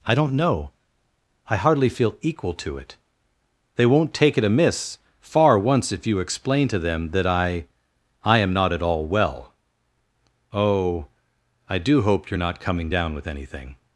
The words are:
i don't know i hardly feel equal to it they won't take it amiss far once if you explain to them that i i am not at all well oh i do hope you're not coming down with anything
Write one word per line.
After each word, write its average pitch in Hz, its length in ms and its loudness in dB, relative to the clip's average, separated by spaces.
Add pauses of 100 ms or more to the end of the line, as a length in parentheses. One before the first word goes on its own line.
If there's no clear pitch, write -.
i 110 120 2
don't 143 180 0
know 131 380 -2 (760)
i 110 100 0
hardly 139 300 2
feel 113 340 0
equal 104 340 -6
to 73 220 -8
it - 180 -16 (800)
they 120 100 4
won't 143 300 2
take 147 200 2
it 123 80 2
amiss 117 540 0 (220)
far 151 400 4
once 120 320 0
if 98 160 -6
you 104 120 0
explain 131 500 -4
to 104 100 -4
them 82 320 -4
that 92 160 -2
i 90 380 -2 (580)
i 113 160 4
am 98 120 0
not 92 220 0
at 85 80 -4
all 85 240 -2
well 78 480 -2 (1000)
oh 95 540 0 (640)
i 95 80 -2
do 123 240 2
hope 101 300 0
you're 92 80 -4
not 87 240 -4
coming 85 280 -2
down 85 280 -2
with 73 100 -10
anything 69 520 -12 (200)